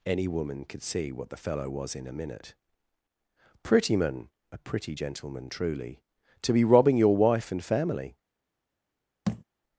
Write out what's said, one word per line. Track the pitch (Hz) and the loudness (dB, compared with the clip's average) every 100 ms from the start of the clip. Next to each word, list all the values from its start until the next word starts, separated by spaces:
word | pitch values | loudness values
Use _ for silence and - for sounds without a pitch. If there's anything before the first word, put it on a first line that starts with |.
Any | - 90 92 | -2 -2 0
woman | 82 73 69 | -2 -4 -8
could | 69 78 | -10 -12
see | - 92 73 | -8 -6 -6
what | 64 - | -8 -12
the | - | -10
fellow | - 73 67 | -6 -6 -6
was | 69 67 | -8 -8
in | 67 65 | -10 -10
a | |
minute. | 67 78 57 - _ _ _ _ _ _ _ _ _ _ _ | -10 -10 -12 -16 _ _ _ _ _ _ _ _ _ _ _
Prettyman! | - 220 - 101 80 65 58 _ _ | 2 2 4 0 0 -4 -12 _ _
a | - | -18
pretty | - - - | -6 -6 -6
gentleman, | 73 73 69 73 65 64 | -8 -8 -8 -10 -10 -12
truly, | - 87 71 62 69 _ _ _ _ | -6 -4 -4 -8 -14 _ _ _ _
to | - | 0
be | 117 | 2
robbing | 117 120 135 127 | 8 8 8 6
your | 110 | 6
wife | 101 110 113 - | 6 4 4 -4
and | 92 | -8
family! | - 113 170 90 65 _ _ _ _ _ _ _ _ _ _ _ - - _ _ _ | -2 -2 -2 -6 -10 _ _ _ _ _ _ _ _ _ _ _ -6 -6 _ _ _